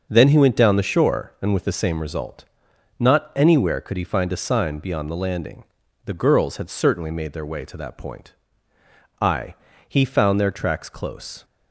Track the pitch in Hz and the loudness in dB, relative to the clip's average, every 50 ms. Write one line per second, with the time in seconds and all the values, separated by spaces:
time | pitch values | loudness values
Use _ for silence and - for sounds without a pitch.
0 | _ _ 107 113 131 143 147 151 139 131 117 - 117 107 98 101 98 - - 170 | _ _ 6 6 6 8 6 6 6 6 6 4 4 4 4 2 0 0 0 2
1 | 156 98 64 55 50 - _ _ - 101 101 92 - 104 90 - - 92 82 80 | 2 2 0 -2 -8 -12 _ _ -2 -2 -2 0 -2 -4 -4 -2 -2 -2 -2 -2
2 | 80 76 82 78 60 - - - - _ _ _ _ _ _ _ _ _ _ _ | -4 -6 -6 -8 -8 -8 -14 -20 -20 _ _ _ _ _ _ _ _ _ _ _
3 | 120 123 139 151 - - _ - 147 165 170 139 98 85 73 67 - - 92 90 | 2 2 2 2 0 -4 _ 2 4 4 4 4 2 0 -2 -4 -6 -6 -6 -6
4 | 87 - - 98 92 87 90 - - - 127 117 95 78 73 76 80 95 85 78 | -4 -2 -2 -2 -2 -2 -4 -6 -4 -2 -2 -2 0 -2 -4 -6 -6 -6 -6 -4
5 | 73 76 80 87 95 92 90 87 80 62 52 - - _ _ _ _ _ _ _ | -4 -6 -6 -4 -4 -4 -4 -4 -6 -10 -14 -16 -20 _ _ _ _ _ _ _
6 | _ - 92 87 - 135 147 117 80 71 - - 90 - - - - 143 110 - | _ -10 -8 -2 0 2 2 2 2 0 -4 -10 -12 -12 -8 0 0 0 0 0
7 | 82 80 80 82 78 76 73 80 76 73 78 73 67 - - 78 76 64 - - | -4 -6 -6 -6 -6 -6 -8 -8 -8 -8 -8 -10 -10 -12 -12 -12 -12 -12 -12 -12
8 | - 73 57 50 - - _ _ _ _ _ _ _ _ _ _ _ _ _ _ | -12 -12 -12 -12 -18 -20 _ _ _ _ _ _ _ _ _ _ _ _ _ _
9 | _ _ _ _ 107 95 82 65 55 85 - _ _ _ _ _ _ _ - 139 | _ _ _ _ -2 -2 -2 -2 -6 -10 -16 _ _ _ _ _ _ _ 0 0
10 | 135 127 - - 110 101 98 101 104 98 - - - 90 80 - - - - - | 0 2 2 2 2 2 2 2 0 -2 -2 -4 -4 -4 -4 -4 -6 -16 -12 -10
11 | - 78 - - - - - - _ _ _ _ _ _ | -10 -10 -10 -12 -16 -16 -18 -18 _ _ _ _ _ _